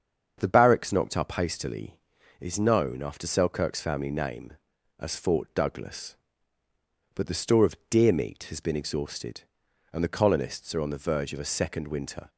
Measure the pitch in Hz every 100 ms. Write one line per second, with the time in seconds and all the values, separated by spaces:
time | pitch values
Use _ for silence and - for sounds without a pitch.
0 | _ _ _ _ 101 117 123 113 - 95
1 | 57 90 78 - 85 - - 55 53 _
2 | _ _ _ _ 90 95 107 107 69 64
3 | 71 - - - 90 - 82 - 82 71
4 | 71 73 71 58 62 - _ _ _ _
5 | - - - 80 - - 71 - 50 -
6 | - _ _ _ _ _ _ _ _ _
7 | _ - 85 87 - 117 98 - _ 113
8 | 117 80 55 - - 78 82 76 - 78
9 | 73 - 58 - _ _ _ _ _ 82
10 | 85 - 107 80 64 - - 82 73 71
11 | - 76 71 71 71 - 87 - 73 73
12 | 69 - -